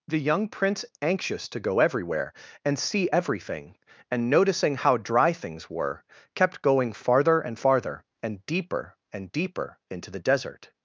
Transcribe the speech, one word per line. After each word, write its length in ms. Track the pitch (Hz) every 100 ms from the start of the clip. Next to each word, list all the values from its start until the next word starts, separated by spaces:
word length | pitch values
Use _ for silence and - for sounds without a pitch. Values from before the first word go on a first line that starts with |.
| -
The 120 | 160
young 300 | 143 170 214
prince 340 | - 196 202 - _
anxious 460 | 151 185 - 92 -
to 100 | 120
go 200 | 101 95
everywhere 540 | 131 135 87 78 71 - - -
and 120 | 143 143
see 320 | - 208 180
everything 680 | 170 175 104 - 80 73 - _ - _
and 200 | 123 120
noticing 460 | 147 190 175 160
how 240 | 135 147 123
dry 340 | 101 117 156
things 380 | 170 90 80 -
were, 340 | 82 71 73 _ - _
kept 280 | - 185 -
going 320 | 139 135 123
farther 480 | 107 - 127 151 165
and 180 | 135 113
farther, 480 | 135 131 - 73 _ _
and 240 | 113 98 -
deeper 500 | 175 180 69 78 _ _
and 200 | 101 95
deeper, 460 | 147 185 82 69 - _
into 220 | 92 92
the 80 | 95
desert. 500 | 127 135 85 - - _